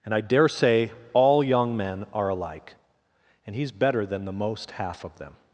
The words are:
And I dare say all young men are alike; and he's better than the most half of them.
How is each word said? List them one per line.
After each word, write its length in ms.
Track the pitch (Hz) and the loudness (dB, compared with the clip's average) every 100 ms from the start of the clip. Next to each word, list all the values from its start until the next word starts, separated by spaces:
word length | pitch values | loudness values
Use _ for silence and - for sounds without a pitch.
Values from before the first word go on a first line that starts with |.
And 120 | - | 0
I 60 | 107 | -2
dare 260 | 107 127 156 | 2 4 4
say 440 | - 131 113 117 - - | 4 4 4 2 -6 0
all 300 | 123 131 147 | 4 4 4
young 340 | 135 123 120 113 | 2 2 0 -2
men 280 | 95 95 101 | -4 -6 -8
are 160 | 107 98 | -4 -2
alike; 460 | 92 82 80 - - _ _ _ _ _ _ | -4 -6 -10 -18 -20 _ _ _ _ _ _
and 100 | - | -12
he's 180 | 107 143 | -8 -8
better 340 | 101 131 123 98 | 0 0 0 -2
than 180 | 98 | -4
the 80 | 98 | -6
most 400 | 98 107 110 - | -4 -4 -4 -10
half 320 | - 95 90 | -8 -8 -8
of 140 | - - | -14 -14
them. 160 | 71 - _ | -18 -18 _